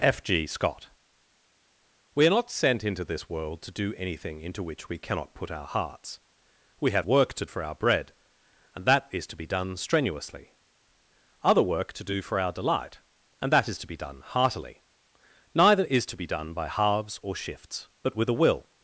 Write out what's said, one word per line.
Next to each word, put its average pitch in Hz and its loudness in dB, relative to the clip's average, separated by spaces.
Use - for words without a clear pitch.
F 139 2
G 80 0
Scott - -4
We 147 6
are 170 6
not 226 2
sent 127 0
into 90 -2
this 80 -6
world 80 -6
to - -12
do 101 -2
anything 80 -6
into 92 -6
which 80 -10
we 85 -6
cannot 78 -6
put - -8
our 76 -10
hearts. 78 -6
We 143 0
have 95 0
work 127 4
to - -4
for 87 -6
our 78 -6
bread, 98 0
and 92 -12
that 131 2
is 87 -4
to 82 -14
be 82 -8
done 92 -4
strenuously; 80 -2
other 190 6
work 90 0
to - -12
do 98 -2
for 101 -2
our 92 0
delight, 101 -2
and 135 -2
that 135 4
is 95 -6
to - -12
be 82 -10
done 69 -10
heartily; 120 -2
neither 185 6
is 131 2
to - -12
be 90 -4
done 80 -4
by 80 -4
halves 104 0
or 98 -4
shifts, - -10
but 131 -2
with 110 0
a 123 2
will. 120 2